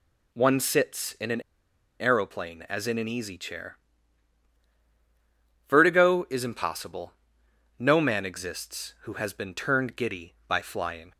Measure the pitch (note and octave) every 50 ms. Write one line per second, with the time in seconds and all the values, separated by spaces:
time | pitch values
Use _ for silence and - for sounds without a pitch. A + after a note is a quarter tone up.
0 | _ _ _ _ _ _ _ A#2 B2 C3+ C3+ C3+ - - - D3+ - - - -
1 | - - - _ A2 A2+ A#2 A#2+ - _ _ _ _ _ _ _ _ _ _ _
2 | G#2+ B2 B2+ A2 G2 - - G2+ F2+ E2+ E2 E2 D#2+ - G2 G#2 G2+ A#2+ A#2 A2+
3 | A2+ A2 A#2 B2 A2 G2+ F#2 E2 - - F2 E2+ F2 - - _ _ _ _ _
4 | _ _ _ _ _ _ _ _ _ _ _ _ _ _ _ _ _ _ _ _
5 | _ _ _ _ _ _ _ _ _ _ _ _ _ _ C3+ D3 E3 F3 E3 F3+
6 | F3+ F3+ F#3 F3+ F3 _ C3 B2 B2 A#2+ G#2 - F2+ E2 - - - F#2 F2 F2+
7 | F2 - _ _ _ _ _ _ _ _ _ _ _ _ _ _ A#2+ C#3 D3 E3
8 | D#3 C3 A2 G2+ G2 F#2+ F2 - F2+ F2 E2 - - - - - - - - _
9 | - A#2 G2+ - A2 G2+ - - G#2 F#2+ F2+ - - - C3+ C3 C3 A#2 - -
10 | A#2+ A2+ G2 F2 E2+ E2+ _ _ _ _ F2+ F2+ F2 - - G#2 F2 E2+ E2+ E2
11 | D#2+ F2+ _